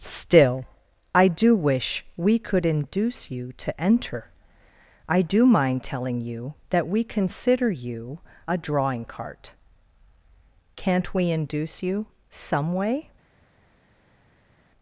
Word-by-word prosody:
Still, 130 -6 +5 0.5
I 185 +1 +7
do 225 +7 +4
wish 140 - 0
we 205 +7 +3
could 190 -5 -1
induce 190 - -2
you 125 -1 -8
to - - -6
enter. 215 +9 0 0.8
I 180 - +3
do 200 +7 +3
mind 135 - +4
telling 125 -2 -5
you 120 +4 -9 0.2
that 175 -4 +1
we 215 +6 0
consider 235 +4 0
you 125 - -8 0.3
a 175 +2 -1
drawing 135 -7 -2
cart. - - -13 1.2
Can't 180 -1 -1
we 180 -3 0
induce 155 +1 -4
you, 200 +4 -3 0.2
some 155 +4 0
way?" 220 - -3
170 Hz, 115 wpm, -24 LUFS, 135-200 Hz, 1.2 s, I